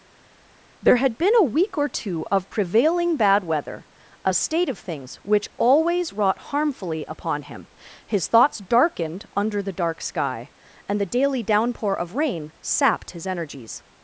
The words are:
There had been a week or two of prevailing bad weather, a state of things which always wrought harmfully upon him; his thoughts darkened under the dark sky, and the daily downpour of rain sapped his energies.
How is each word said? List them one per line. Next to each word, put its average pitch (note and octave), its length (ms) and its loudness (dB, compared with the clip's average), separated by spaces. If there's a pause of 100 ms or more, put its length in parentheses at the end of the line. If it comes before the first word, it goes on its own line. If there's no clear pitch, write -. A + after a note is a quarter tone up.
(840)
There A#3+ 140 6
had A#3 200 0
been G4 180 2
a A4+ 80 6
week D4 320 0
or D4 140 0
two E3+ 420 -4
of F#3+ 200 -2
prevailing D4+ 680 2
bad G3+ 280 4
weather, D3 420 -4 (380)
a F#3 100 2
state E4 340 0
of A3 100 -4
things C#3 440 -10
which G#3 340 0
always D#4+ 560 2
wrought G3 380 -2
harmfully A3+ 560 -2
upon D3+ 360 -4
him; G#2 260 -14 (380)
his G3+ 200 -2
thoughts - 320 4
darkened G3+ 680 0 (120)
under G3+ 260 -2
the F#3 100 -4
dark E3+ 280 -2
sky, C3 500 -4 (380)
and G#3 120 0
the G3 60 0
daily B3+ 380 0
downpour A3 520 0
of F3 200 -6
rain F3+ 340 -2 (100)
sapped - 520 -2
his E3 120 -10
energies. D#3 600 -8 (180)